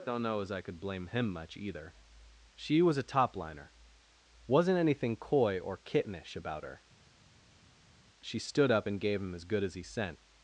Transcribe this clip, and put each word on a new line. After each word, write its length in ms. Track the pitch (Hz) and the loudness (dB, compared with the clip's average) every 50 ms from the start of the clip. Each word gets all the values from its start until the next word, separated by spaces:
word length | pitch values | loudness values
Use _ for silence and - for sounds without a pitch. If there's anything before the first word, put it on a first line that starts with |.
| - | -4
Don't 180 | 127 120 117 117 | -4 -2 -2 0
know 160 | 113 110 104 | 0 0 -2
as 120 | 98 95 | -2 -2
I 100 | 101 92 | -4 -6
could 180 | - - 90 82 | -6 -8 -10 -8
blame 280 | 95 98 95 92 90 | -6 -6 -6 -6 -8
him 240 | 87 - 120 123 107 | -4 -2 -2 -2 -2
much, 260 | 90 82 82 - - | -2 -6 -8 -10 -12
either. 360 | - 98 101 85 76 69 - - - - - - - - - - - - - _ | -10 -8 -8 -8 -8 -12 -14 -18 -20 -20 -20 -20 -20 -20 -20 -20 -20 -20 -20 _
She 260 | - - - 147 160 | -14 -2 2 4 6
was 160 | 180 175 151 | 6 6 4
a 60 | 139 127 | 2 -2
top 320 | - - 139 127 117 - | 0 2 2 2 2 0
liner. 360 | 98 82 80 78 73 73 - _ - - - - _ _ _ _ _ _ _ _ - - | -8 -8 -8 -10 -14 -16 -20 _ -20 -20 -20 -20 _ _ _ _ _ _ _ _ -20 -2
Wasn't 300 | - 127 156 175 185 190 | 4 4 6 6 6 4
anything 380 | 175 170 156 139 - - 117 113 | 4 4 4 2 2 0 -2 -2
coy 440 | - - - 151 143 120 104 95 90 | -4 -2 2 4 4 4 4 2 -2
or 180 | - 92 95 | -4 -6 -8
kittenish 580 | - _ - - 151 - 110 95 82 - - - | -10 _ 0 0 0 0 0 -8 -10 -12 -12 -12
about 280 | 90 82 85 78 78 76 | -8 -8 -6 -8 -6 -8
her. 180 | 67 65 - _ _ - _ - - _ _ - - - - _ - - - - - - - - - - - - - _ _ | -12 -14 -16 _ _ -20 _ -20 -20 _ _ -20 -20 -20 -20 _ -20 -20 -20 -20 -20 -20 -20 -20 -20 -20 -20 -20 -20 _ _
She 180 | - - - 110 | -12 -6 -6 -6
stood 320 | - - - 135 143 127 | -6 0 4 4 6 6
up 160 | 113 104 - | 6 4 2
and 140 | 104 101 98 | 0 -4 0
gave 220 | 107 104 104 98 | 0 0 0 0
him 120 | 98 92 87 | -2 -4 -6
as 100 | 85 85 | -8 -4
good 200 | 90 107 104 98 | -2 0 0 0
as 100 | 92 - | -2 -4
he 100 | 95 85 | -8 -12
sent. 340 | - - 120 104 90 - - _ _ _ _ | -8 -6 -4 -4 -4 -6 -12 _ _ _ _